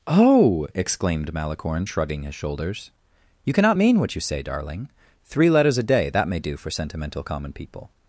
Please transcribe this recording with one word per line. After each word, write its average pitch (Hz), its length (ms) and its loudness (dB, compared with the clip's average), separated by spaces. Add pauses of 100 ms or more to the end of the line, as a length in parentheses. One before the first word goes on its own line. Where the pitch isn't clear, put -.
"Oh!" 165 640 6
exclaimed 80 600 -2
Malicorne, 80 520 -2
shrugging 76 400 -4
his 71 120 -10
shoulders, 78 560 -8 (540)
"you 139 80 -2
cannot 202 280 2
mean 220 220 4
what 120 160 -2
you 78 60 -6
say, 71 220 -6
darling; 76 460 -8 (360)
three 160 240 2
letters 147 280 4
a 123 60 0
day, 107 260 2
that 80 180 0
may 87 120 -2
do 73 180 -6
for 80 140 -10
sentimental 76 520 -6
common 71 300 -8
people. - 380 -14 (180)